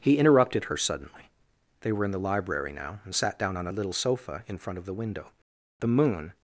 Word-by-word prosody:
He 140 +2 +6
interrupted 145 -4 +7
her - - -3
suddenly. - - -3 0.5
They 110 - -1
were 105 -1 0
in 100 - -2
the 95 - -3
library 95 -6 -2
now, 75 +9 -10
and 95 - -13
sat 90 - +1
down 100 -4 -1
on 90 -1 -5
a - - -4
little 95 -1 -4
sofa 125 +2 -1
in 95 - -8
front 90 0 -8
of 90 - -13
the 95 - -7
window. 110 0 -7 0.5
The 115 - 0
moon 115 - +2
100 Hz, 220 wpm, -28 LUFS, 90-115 Hz, 0.5 s, interrupted